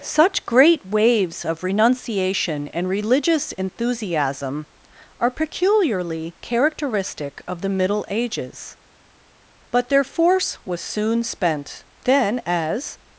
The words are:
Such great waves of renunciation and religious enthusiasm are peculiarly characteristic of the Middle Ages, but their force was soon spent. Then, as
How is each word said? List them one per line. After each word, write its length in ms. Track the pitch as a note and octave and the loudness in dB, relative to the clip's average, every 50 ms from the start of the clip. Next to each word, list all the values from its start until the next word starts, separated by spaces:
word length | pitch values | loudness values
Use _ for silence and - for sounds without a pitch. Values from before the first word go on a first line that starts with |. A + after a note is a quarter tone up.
| - | -10
Such 440 | - - - D#4+ G4 - - - | -2 2 4 4 4 2 -4 -6
great 380 | - A#3 B3 C#4 E4 E4+ - - | 2 4 6 6 6 4 2 -2
waves 580 | F#3 G3 G#3+ G#3+ A#3+ A#3+ A3 F#3+ E3+ D#3+ - - | -2 0 4 4 4 4 4 0 -2 -4 -6 -4
of 180 | D#3+ E3 - | -4 -4 -2
renunciation 1040 | - F3+ F#3+ G#3 A3 A#3+ B3+ B3+ - - A3 G3 F#3 F#3 F#3+ - - - D#3 D3 C#3+ | -2 -2 2 4 4 4 4 0 -2 -4 -2 0 0 0 -2 -2 -2 -2 -4 -4 -6
and 200 | - - E3+ F3+ | -4 -4 -4 -2
religious 640 | F#3 F#3+ G#3 G#3 G#3+ B3 D4 C4 E4 E4 D4 - - | -2 -2 -2 0 2 0 2 2 2 0 0 -2 -6
enthusiasm 1120 | - - F#3+ F#3 _ - A#3 A#3+ B3 A#3 A3+ F#3 E3+ D#3 C#3+ C3+ C#3 - C#3 C3 C#3 D3+ D3+ _ _ _ _ _ - - - - _ - | -6 -4 -6 -6 _ -2 -2 -2 -2 -4 -4 -2 0 0 0 0 -2 -4 -6 -4 -4 -6 -8 _ _ _ _ _ -20 -20 -20 -20 _ -2
are 100 | G#3+ B3 | -2 -2
peculiarly 1040 | B3 - D#4+ - - - F4+ G4 G#4+ G#4+ F#4+ C#4 G#3+ F#3 F3+ E3+ E3 D#3+ D#3+ E3+ - _ | 0 -2 -4 -4 -2 0 2 2 4 4 2 2 0 -2 -2 -4 -4 -6 -6 -8 -10 _
characteristic 1000 | - - A#3+ A#3 C4+ D#4 - - D4+ C4 A3 G3+ F#3 - - - D3 C#3 _ - - | -8 -2 0 2 2 0 0 -2 -4 -2 -2 -2 -4 -4 -8 -8 -8 -8 _ -12 -10
of 140 | - F3+ E3+ | -8 -6 -4
the 80 | F3+ | -2
Middle 380 | G3 G3 F#3+ F#3 F#3 G3+ G#3 - | -2 0 2 2 2 0 -2 -2
Ages, 720 | - G3 A3 A#3+ A#3 - - B2+ B2+ - - - - - _ _ _ _ _ _ _ _ _ _ _ _ _ _ _ _ _ _ _ | -4 -4 -2 -2 -2 -4 -6 -8 -8 -10 -16 -18 -18 -18 _ _ _ _ _ _ _ _ _ _ _ _ _ _ _ _ _ _ _
but 160 | - B3 A#3+ | 0 0 2
their 160 | - C#4 C#4 C4+ | 4 2 2 2
force 540 | - - - E4 F4 F#4 F#4+ - - - - - | 2 0 2 4 4 4 2 0 -4 -8 -10 -6
was 160 | - F3 E3+ | -6 -6 -6
soon 420 | - - - G#3+ G#3+ A3 A3+ A#3 A#3 | -6 -6 -4 -2 0 0 0 0 -2
spent. 640 | - - - F#3 F3 D3+ C#3+ C#3+ - - - - _ _ _ - | -4 -4 0 0 0 0 0 -4 -10 -14 -18 -20 _ _ _ 0
Then, 360 | - C4+ C#4+ A#3 G3 A#3 B3 - | 2 2 4 2 0 -2 -4 -2
as 500 | E3+ F3+ E3+ D#3+ D#3 F3+ B3 D4 - - - _ _ _ | -2 -2 0 0 -2 -2 -4 -4 -10 -16 -18 _ _ _